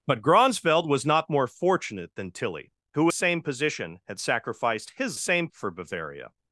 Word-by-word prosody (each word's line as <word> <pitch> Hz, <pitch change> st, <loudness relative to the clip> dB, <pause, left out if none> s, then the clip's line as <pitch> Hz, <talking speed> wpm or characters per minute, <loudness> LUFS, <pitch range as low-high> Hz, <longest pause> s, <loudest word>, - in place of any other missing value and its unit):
But -, -, +1 dB
Gronsfeld 170 Hz, -10 st, +5 dB
was 140 Hz, -2 st, +1 dB
not 160 Hz, +2 st, +3 dB
more 140 Hz, -4 st, +2 dB
fortunate 120 Hz, -, -2 dB
than 95 Hz, -2 st, -10 dB
Tilly, -, -, -7 dB, 0.2 s
who, 155 Hz, +3 st, +4 dB
same 175 Hz, -2 st, +2 dB
position, 145 Hz, -, -4 dB
had -, -, -12 dB
sacrificed 110 Hz, -2 st, -2 dB
his 265 Hz, -1 st, -4 dB
same 175 Hz, -5 st, +2 dB
for -, -, -7 dB
Bavaria. 70 Hz, 0 st, -10 dB
150 Hz, 155 wpm, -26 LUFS, 120-175 Hz, 0.2 s, Gronsfeld